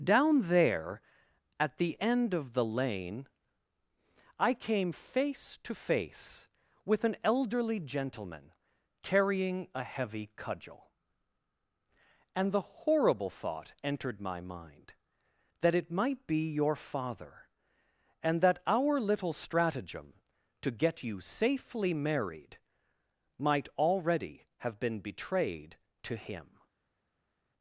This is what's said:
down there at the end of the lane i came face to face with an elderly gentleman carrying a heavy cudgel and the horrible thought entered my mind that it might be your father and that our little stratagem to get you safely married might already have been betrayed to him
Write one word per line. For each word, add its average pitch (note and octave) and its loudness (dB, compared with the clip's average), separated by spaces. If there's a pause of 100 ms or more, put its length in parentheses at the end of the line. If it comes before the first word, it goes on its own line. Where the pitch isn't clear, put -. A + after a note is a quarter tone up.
down C4 6
there A2 4 (580)
at D3+ 0
the E3+ 0
end A#3+ 2
of C#3 -2
the A#2+ 4
lane A2 -2 (1120)
i A3+ 2
came G3 0
face - -4
to - -8
face - -4 (380)
with G#3 2
an A3 0
elderly A3+ 0
gentleman A2+ -6 (500)
carrying F#3+ 2
a C3 -4
heavy A2 -6
cudgel - -8 (1500)
and F#3+ 0
the - -4
horrible F3+ 4
thought - -6 (100)
entered C#3 -4
my F#2 -4
mind E2+ -14 (680)
that E3+ 4
it E3 -2
might A#3 -2
be D#3 0
your D3 2
father B2 -8 (760)
and E3 2
that F3+ 4
our C#4 2
little G3+ 0
stratagem A#2+ -2 (480)
to C3+ 0
get D3 0
you G#2+ -4
safely A3 -2
married C3 -4 (800)
might C#3+ 0
already D#3 0 (140)
have A2+ -4
been A2+ -2
betrayed F#2 -4 (260)
to - -6
him F#2 -12 (1000)